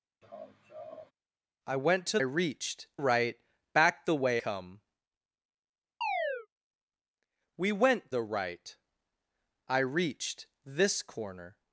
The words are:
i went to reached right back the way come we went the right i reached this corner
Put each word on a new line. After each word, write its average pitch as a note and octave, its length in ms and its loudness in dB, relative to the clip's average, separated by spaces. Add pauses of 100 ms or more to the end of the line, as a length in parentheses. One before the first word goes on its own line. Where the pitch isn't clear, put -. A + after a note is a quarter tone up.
(1600)
i C3 120 -2
went F3 300 2
to G#3+ 120 0
reached C#3 760 -2
right A#2+ 420 2 (360)
back E3 320 4
the E3 100 4
way B2+ 260 2
come F#2+ 420 -6 (2750)
we F#3+ 140 0
went G#3+ 420 4
the B2 140 -2
right G2 520 -4 (920)
i C3 100 2
reached C3+ 720 -2 (180)
this D#3+ 380 0
corner F#2 560 -12 (120)